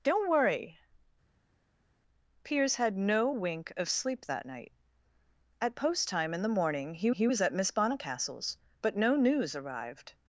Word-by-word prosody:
Don't 380 +7 +2
worry! 335 - +2 1.7
Piers 275 -3 +2
had 230 -5 +1
no 215 +6 +3
wink 175 -11 -4
of 180 -2 -2
sleep 260 -1 -1
that 135 -1 -4
night. 125 -2 -13 0.9
At 240 0 -1
post 315 +5 +1
time 165 -2 -1
in 175 - -4
the 215 - 0
morning 160 -7 0
he 215 +8 +1
he 235 -1 +2
was 245 -4 +2
at 180 - +2
Miss 190 0 +1
Bonnicastle's, 230 +6 -2 0.2
but 220 -2 0
no 235 +7 +4
news 260 - +2
arrived. 125 -4 -9
220 Hz, 150 wpm, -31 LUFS, 165-265 Hz, 1.7 s, no